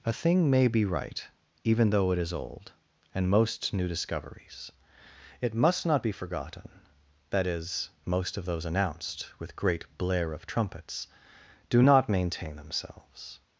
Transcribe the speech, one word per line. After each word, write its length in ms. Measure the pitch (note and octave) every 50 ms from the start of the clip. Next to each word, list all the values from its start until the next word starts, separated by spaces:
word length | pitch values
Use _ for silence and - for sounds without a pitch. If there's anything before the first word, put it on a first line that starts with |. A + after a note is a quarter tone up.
| _
A 100 | A#2 A2+
thing 360 | - - E3+ F3 F#3 E3+ C#3+
may 180 | C3 C3 C3
be 160 | A#2+ A2+ A2+ G#2+
right 440 | F#2+ F2 C#2+ B1 A1 - - - - _ _ _ _ _ _ _
even 280 | A2+ A2+ A2+ A#2 G#2+
though 200 | G2+ G2+ F#2+ F#2
it 60 | F2+
is 160 | F2 E2+ E2 E2+
old, 380 | D2+ B1+ A#1 B1 - - - _ _ _ _ _ _ _ _ _
and 160 | F#2 F#2 F#2
most 440 | F#2+ G#2+ A2+ A2 - - - - -
new 140 | F#2 F2+
discoveries, 840 | F2+ F2 - - - E2 D2+ C#2+ - - - - - - - - - _ _ _ _ _ - - - - - - - - _
it 120 | - A#2 G#2+
must 320 | A2+ C3 E3+ F3+ - -
not 180 | E3+ D#3 B2+
be 100 | - A2
forgotten, 580 | G2 - F#2+ F2 F2+ D#2 C#2 D#2 - - - - - - _ _ _ _ _ _ _ _ _ _
that 140 | - G2 F#2
is, 440 | F2+ E2+ E2+ E2 E2 - - - - _ _ _
most 320 | F#2 F2 F#2 F#2 - -
of 80 | G2+ F2+
those 200 | F2+ E2+ E2 E2
announced 640 | E2+ E2 F#2+ G2 E2+ D2+ D#2+ - - - - - - - _
with 160 | E2 - -
great 300 | - - F#2+ E2+ E2 - _ _
blare 340 | - F#2 F2+ F#2 F2+ E2+ D#2+
of 140 | D#2 D2+ -
trumpets, 600 | - - A#2 A2 F#2 - D#2+ - - - - - _ _ _ _ - - - - - - _ _ _
do 120 | - A#2+
not 280 | B2 C#3 C#3+ C3 C3
maintain 500 | - G#2 F#2 F2+ F2+ - - E2+ D#2 D2+
themselves. 840 | D2 D2 D#2 - - - - - - _ _ _ - - - - - _ _ _